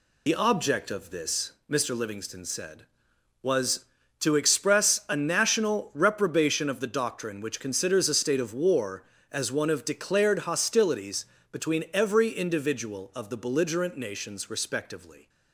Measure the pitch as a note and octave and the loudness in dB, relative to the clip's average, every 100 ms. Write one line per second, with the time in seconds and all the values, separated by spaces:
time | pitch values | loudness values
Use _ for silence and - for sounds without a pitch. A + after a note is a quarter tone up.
0 | _ _ D3 D#3+ G#3+ G3 C#3+ A#2 - G2+ | _ _ -2 2 4 2 2 0 -2 -8
1 | - F2+ D#2+ - - _ - C#3+ - A#2+ | -8 -10 -4 -4 -4 _ -2 0 0 -2
2 | A2+ G2+ - F#2+ F2+ - E2+ D#2 - _ | -4 -6 -12 -12 -10 -8 -10 -16 -20 _
3 | _ _ _ _ B2+ C3 B2 - _ _ | _ _ _ _ 0 0 0 -4 _ _
4 | _ _ D#3 D3 C#3+ - G3 G3+ G3+ - | _ _ 2 4 4 2 4 4 4 2
5 | - D3 D3 F3+ A3 A3+ G#3+ G#3 - C#3+ | 0 -2 0 2 2 2 0 -2 -4 2
6 | G3 G#3 G3 D#3 D3+ - D3 A#2+ C3 C3 | 2 4 2 4 4 2 -2 -4 -4 -2
7 | A#2+ - A2 G2+ A2 - C3+ B2+ F#3 F#3+ | -4 -6 -12 -8 -8 -6 -4 -2 2 4
8 | D#3 C#3+ - C3+ A#2 A2+ F3+ E3 G2+ F#2+ | 4 2 2 0 -2 0 2 2 0 -8
9 | _ _ _ C#3 A#2 C#3 D3+ D3+ - C#3+ | _ _ _ -6 -2 0 0 0 -2 -8
10 | - G3 G#3 F#3+ E3+ D#3+ - A3+ G3 A#2 | 0 2 4 2 -2 -2 2 2 2 0
11 | G2 G2 - _ _ D3 D#3 D#3+ D#3+ F#3+ | -4 -8 -10 _ _ -8 -2 -2 0 0
12 | G#3+ G#3+ A3+ F#3+ F3+ E3 C#3 B2+ A2 G2+ | 4 4 4 0 -2 0 0 -2 -6 -10
13 | F#2+ B2+ G#2 A#2 B2 C3+ E3+ E3 F3+ D#3+ | -10 -12 -8 -6 -2 0 0 -2 -4 -6
14 | A2+ G2+ - G2+ - G#2+ - A#2+ - F#2+ | -8 -8 -10 -10 -8 -8 -4 -6 -8 -16
15 | E2+ D2 D2 _ _ | -16 -20 _ _ _